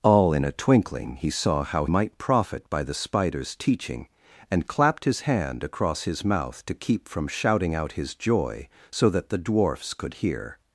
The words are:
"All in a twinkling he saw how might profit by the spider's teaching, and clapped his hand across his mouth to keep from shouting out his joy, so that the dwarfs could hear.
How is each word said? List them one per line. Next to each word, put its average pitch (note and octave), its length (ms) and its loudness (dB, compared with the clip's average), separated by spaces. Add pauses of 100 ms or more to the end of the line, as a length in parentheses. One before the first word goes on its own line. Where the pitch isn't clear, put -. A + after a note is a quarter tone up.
"All G2+ 300 8
in C#2+ 100 2
a C#2 80 0
twinkling C2+ 640 2
he D#2 120 -2
saw D2 340 0
how D2+ 220 -2
might F#2+ 340 0
profit - 500 -2
by D2 140 -2
the C#2 100 -6
spider's E2+ 640 -2
teaching, - 540 -2 (420)
and F2+ 160 2
clapped - 380 2
his C3+ 160 0
hand C#2 420 -2
across D#2 400 -4
his E2+ 220 -4
mouth E2+ 400 -2
to - 80 -6
keep - 340 -2
from D2+ 200 -4
shouting F#2 460 0
out D#2+ 180 -4
his - 240 -8
joy, C#2 520 -2 (220)
so - 200 2
that F2+ 200 -2
the G2+ 80 -2
dwarfs F2 560 0
could - 220 -8
hear. A#1 420 -4 (160)